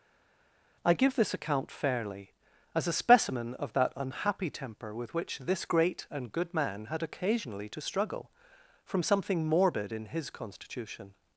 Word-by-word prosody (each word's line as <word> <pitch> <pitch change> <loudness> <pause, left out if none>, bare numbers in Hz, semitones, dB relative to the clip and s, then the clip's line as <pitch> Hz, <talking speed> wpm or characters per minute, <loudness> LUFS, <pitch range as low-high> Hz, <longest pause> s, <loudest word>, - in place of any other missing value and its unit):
I 175 - +8
give 265 +8 +3
this 225 - +3
account 145 -3 -1
fairly, 105 -8 -3 0.4
as - - +1
a 170 - +1
specimen 130 - +6
of - - -6
that 130 -1 +3
unhappy 160 +6 -2
temper 110 -5 -9
with 120 +6 -7
which 170 -2 -2
this 180 +7 -1
great 165 +2 +2
and 125 -8 -7
good 175 +1 -2
man 110 - -1
had 160 +7 -4
occasionally 160 - -2
to 155 - -8
struggle, 200 +8 -2 0.5
from 185 -3 0
something 195 -5 +2
morbid 160 - +3
in 110 -1 -6
his 160 +1 -4
constitution. 110 -2 -9
150 Hz, 155 wpm, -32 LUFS, 115-180 Hz, 0.5 s, I